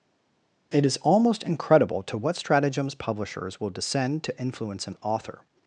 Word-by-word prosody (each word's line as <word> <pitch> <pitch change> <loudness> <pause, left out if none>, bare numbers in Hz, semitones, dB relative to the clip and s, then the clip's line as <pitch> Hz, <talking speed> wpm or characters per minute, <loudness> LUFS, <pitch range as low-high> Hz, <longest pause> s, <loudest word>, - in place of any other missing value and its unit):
It 145 -1 +5
is 135 - +2
almost 220 +2 +5
incredible 155 - +3
to 115 - -6
what 155 +10 -1
stratagems 140 -3 +1
publishers 105 -6 -7
will 105 - -3
descend 135 - -2
to - - -6
influence 110 -6 -6
an 95 - -10
author. 110 +1 -5
135 Hz, 150 wpm, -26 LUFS, 105-155 Hz, -, It